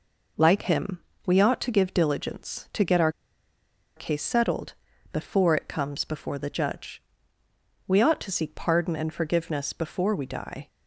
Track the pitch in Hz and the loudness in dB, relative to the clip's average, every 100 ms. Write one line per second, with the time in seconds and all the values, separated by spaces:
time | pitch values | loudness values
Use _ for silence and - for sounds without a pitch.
0 | _ _ _ - 160 202 - 147 - 175 | _ _ _ 2 4 4 2 -2 -2 -8
1 | _ _ - 185 208 247 - 214 185 - | _ _ 2 4 4 2 0 0 2 2
2 | 156 147 - - - - - - 185 175 | 2 0 -4 -10 -12 -14 -12 -2 2 4
3 | 160 - _ _ _ _ _ _ _ _ | 2 0 _ _ _ _ _ _ _ _
4 | - 147 - 233 220 - - - _ _ | -6 -4 0 0 2 -2 -6 -16 _ _
5 | - - - 196 180 156 - - 143 143 | -6 -6 0 2 4 2 0 -4 -4 -6
6 | - 151 - 143 147 - 147 - - - | -8 -6 -6 -6 -6 -2 -4 -4 -12 -18
7 | _ _ _ _ _ _ _ _ - 190 | _ _ _ _ _ _ _ _ 0 4
8 | 262 - - - 156 - - 170 170 160 | 4 2 -4 -4 -6 -4 0 0 0 -4
9 | 156 - 156 170 - 147 139 - 156 - | -4 -4 0 0 0 -6 -6 -6 -6 -2
10 | 190 190 135 135 - - - _ | -2 -2 -4 -8 -8 -12 -14 _